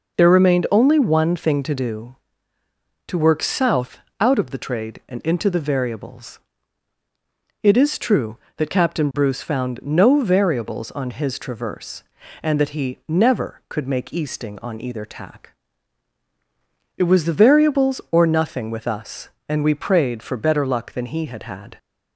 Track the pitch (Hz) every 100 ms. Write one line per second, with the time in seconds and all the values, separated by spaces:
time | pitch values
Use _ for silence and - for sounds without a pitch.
0 | _ - 170 185 185 180 175 208 269 311
1 | 208 156 160 175 160 143 139 131 123 107
2 | 120 127 _ _ _ _ _ _ _ _
3 | - 180 156 156 - - 262 147 127 -
4 | _ _ 220 254 131 127 - 120 110 110
5 | _ 123 160 170 202 170 147 139 123 110
6 | 110 117 117 - _ _ _ _ _ _
7 | _ _ _ _ _ _ 208 202 285 -
8 | - 185 110 117 _ - 151 - 135 -
9 | 147 147 143 131 - 139 127 120 - 156
10 | 214 294 214 185 196 127 113 113 113 -
11 | 127 113 143 127 - 113 117 - - -
12 | _ _ - - 160 147 147 151 131 -
13 | - 165 233 196 101 - _ - 131 131
14 | - 170 147 - 113 104 120 113 123 113
15 | 107 - 101 - - _ _ _ _ _
16 | _ _ _ _ _ _ _ _ _ _
17 | 175 185 156 156 226 302 302 269 269 254
18 | - 170 170 160 160 127 110 113 - 107
19 | - - - _ - 151 147 143 - 185
20 | 131 117 - 120 156 151 135 123 - -
21 | 120 156 156 117 - 98 101 - _ _
22 | _